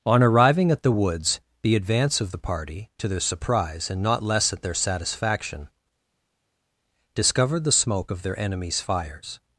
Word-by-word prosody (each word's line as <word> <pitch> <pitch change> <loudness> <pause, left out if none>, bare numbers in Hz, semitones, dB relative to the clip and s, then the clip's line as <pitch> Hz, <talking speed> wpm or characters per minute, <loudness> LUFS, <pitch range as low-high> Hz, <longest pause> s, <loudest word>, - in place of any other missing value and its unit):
On 120 +2 +5
arriving 130 +9 +6
at 155 - 0
the 130 - +3
woods, 85 -7 0 0.2
the 110 0 +2
advance 115 +7 +1
of 95 -5 -5
the - - -10
party, 85 +4 -8
to 110 - -4
their 95 -2 -4
surprise 80 -1 -2
and 95 0 -6
not 115 +1 0
less 110 0 +2
at - - -9
their 90 -3 -6
satisfaction, 85 -4 -3 1.5
discovered 145 +7 +2
the 150 - -1
smoke 100 -8 +2
of 95 -3 -7
their 95 +2 -6
enemies' 90 -4 -3
fires. 90 -6 -7
100 Hz, 165 wpm, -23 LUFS, 90-120 Hz, 1.5 s, arriving